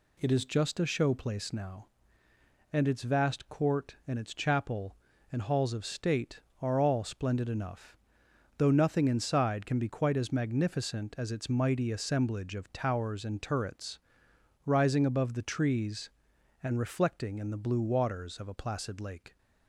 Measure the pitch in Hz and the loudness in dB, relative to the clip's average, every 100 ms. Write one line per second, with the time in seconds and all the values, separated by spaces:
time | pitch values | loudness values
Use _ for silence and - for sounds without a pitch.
0 | _ _ 131 131 131 147 151 - 165 - | _ _ 2 2 4 2 2 0 -2 2
1 | 147 127 123 101 - 113 95 92 - _ | 2 2 -2 -4 -4 -6 -6 -12 -18 _
2 | _ _ _ _ _ _ _ 151 139 127 | _ _ _ _ _ _ _ 0 2 0
3 | 120 139 139 - - - 147 139 - - | 0 2 2 0 -10 0 2 2 -2 -16
4 | - 120 110 - - 143 - 110 95 - | -6 -6 -6 -4 0 0 0 -6 -6 -12
5 | _ _ _ 123 104 143 131 113 - - | _ _ _ -6 0 2 2 -2 -8 -4
6 | 175 139 - - _ _ 131 131 147 123 | 0 0 -2 -12 _ _ 0 2 4 2
7 | 107 - 135 123 120 113 92 92 - _ | -2 -4 0 0 0 -2 -4 -10 -18 _
8 | _ _ _ _ _ - 143 143 156 - | _ _ _ _ _ 2 6 6 4 4
9 | 139 120 - 147 120 104 - 127 117 - | 2 2 2 2 2 0 -2 -2 -2 0
10 | 151 139 120 131 117 123 175 143 - 110 | 0 2 0 0 0 0 0 0 -4 -6
11 | 104 - 117 113 - 123 131 127 117 107 | -6 -6 -6 -6 -2 2 2 2 0 -2
12 | - 139 123 107 92 101 - - 135 123 | 0 2 2 0 -4 -8 -10 -4 0 0
13 | 110 104 110 104 - 139 101 - - - | 0 -4 -4 -6 -2 -2 -2 -6 -14 -14
14 | _ _ _ _ _ _ - 139 139 139 | _ _ _ _ _ _ 2 4 4 4
15 | 139 131 127 120 - - 147 123 107 107 | 4 2 0 -2 -6 0 2 2 -2 -6
16 | - _ _ _ _ _ 131 120 117 - | -12 _ _ _ _ _ -2 -2 -2 0
17 | 180 - 107 104 104 107 113 120 110 123 | 0 0 -6 -4 -6 -4 0 0 2 2
18 | 123 92 87 - 101 95 123 104 - 98 | 0 -2 -10 -12 -12 -8 -8 -6 -8 -8
19 | 104 90 - _ _ _ | -10 -10 -18 _ _ _